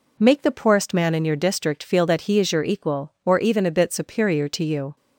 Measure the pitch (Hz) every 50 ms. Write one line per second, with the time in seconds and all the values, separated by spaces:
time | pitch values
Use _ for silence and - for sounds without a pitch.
0 | _ _ _ _ 214 247 285 - - 302 277 - - 226 208 202 - - - 180
1 | 170 165 165 160 160 156 151 143 170 185 196 - - 160 147 _ - - - 180
2 | 170 165 165 160 - - 202 208 190 175 - 160 - - 208 - _ 160 143 139
3 | 139 - _ _ _ 185 185 - - 220 226 214 190 175 156 180 170 - - -
4 | 160 - - - 220 202 165 147 143 143 - - 160 156 156 143 139 135 147 _
5 | _ _ _